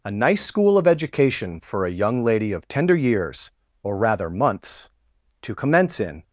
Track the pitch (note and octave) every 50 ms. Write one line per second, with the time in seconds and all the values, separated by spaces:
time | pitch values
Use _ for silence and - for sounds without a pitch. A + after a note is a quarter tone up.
0 | _ G#2 G2+ G#2 A#2+ D3 G3+ G3+ - - - G#3+ G3+ - G3+ G3+ E3 F3 E3+ D3+
1 | D#3+ C#3+ - - C#3 C3 A#2 - A2 F#2 E2+ E2 - - - G2+ F#2 F2+ F2+ F2+
2 | G2+ G#2+ B2 B2 A#2 A#2 A2+ A2 A2 G#2+ F#2+ E2 _ _ - C3+ D#3+ F3+ F3+ E3+
3 | C3+ B2 A#2 G2 F2 C#2+ - - - - _ _ _ _ _ _ - G2+ G2+ F#2+
4 | A2+ A2 A2 F#2 F#2 E2 E2+ G2 C3+ C3+ G2+ - - - - - - - _ _
5 | _ _ _ _ _ _ _ _ - - G#2 - - C#3 D#3+ F3 F#3 F3 - -
6 | G2+ E2+ D2+ D#2+ _ _